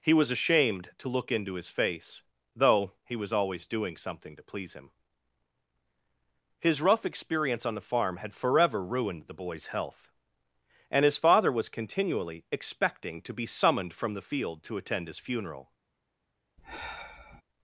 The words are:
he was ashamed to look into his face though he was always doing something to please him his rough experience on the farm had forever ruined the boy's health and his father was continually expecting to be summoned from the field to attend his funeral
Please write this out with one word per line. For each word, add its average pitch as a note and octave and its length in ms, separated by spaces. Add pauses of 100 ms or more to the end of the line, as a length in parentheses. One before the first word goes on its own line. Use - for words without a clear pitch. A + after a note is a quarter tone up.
he D#3 120
was D3+ 180
ashamed A#2+ 640
to - 120
look B2 220
into G2+ 220
his F2+ 140
face - 560 (320)
though A2 380 (120)
he B2 100
was G#2 160
always F#2+ 360
doing G#2+ 280
something E2 400
to - 80
please F#2+ 300
him C#2 160 (1700)
his D#3 220
rough G3 240
experience D3+ 640
on A2+ 80
the G#2 80
farm G2 360
had G#2 160
forever B2+ 500
ruined F#2+ 420
the E2+ 80
boy's F2 340
health F2 420 (800)
and C#3+ 140
his D3 140
father F3 340
was A#2 160
continually A2 840
expecting - 720
to A2+ 120
be A#2 120
summoned A2 480
from G#2+ 200
the G2 80
field F#2 420
to G#2+ 140
attend F#2 280
his D#2+ 120
funeral F2 520 (1900)